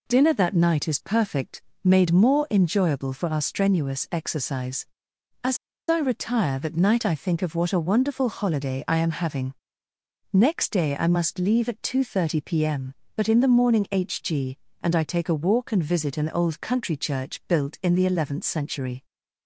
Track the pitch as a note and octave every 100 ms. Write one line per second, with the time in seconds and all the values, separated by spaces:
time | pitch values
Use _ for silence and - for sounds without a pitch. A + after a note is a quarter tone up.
0 | _ B3 D4+ B3+ F#3 F3 E3+ D#3 - D3
1 | - A3+ G#3+ C#3+ - - - _ F#3 F#3
2 | E3+ F3 A#3 C#4+ D4 G3+ F3 G3+ F3+ C#3+
3 | C3+ C3+ E3 D#3 - - G3 F#3 C#3 C3+
4 | - E3 - D3 - C3 B2+ C3 - _
5 | _ _ _ _ C4 C4 _ _ - E4
6 | C4+ A#3 - A#3+ D#3 C3+ D3+ D#3+ F#3+ A#3
7 | G3+ D#3 - E3+ E3+ E3+ E3+ F3+ D#3+ A3
8 | C4 - B3 - G3+ D3+ C3+ C3 - E3
9 | E3 D#3 E3 C#3 C3 - _ _ _ _
10 | _ _ _ F#3 B3 - - F#3+ D3+ C#3+
11 | E3+ F3 E3 - F3+ A3+ A#3 A3+ - C4
12 | C4 F#3+ E3 D#3 - D#3+ D#3 C#3+ C3 -
13 | - - G#3+ A3+ C4 A#3+ B3 A3+ G3+ F#3+
14 | F3+ - - D3+ C3 C3 - _ F3 E3+
15 | D#3 F3 E3+ D#3 E3 A#3 - G3+ D3+ F3
16 | D3 D3+ D3+ - E3+ D#3 - B3+ - D3+
17 | - C3+ C3 - _ E3 C#3 - F3 F3
18 | F#3 F3+ D3 C#3 - D#3 C#3+ - B2+ B2+
19 | _ _ _ _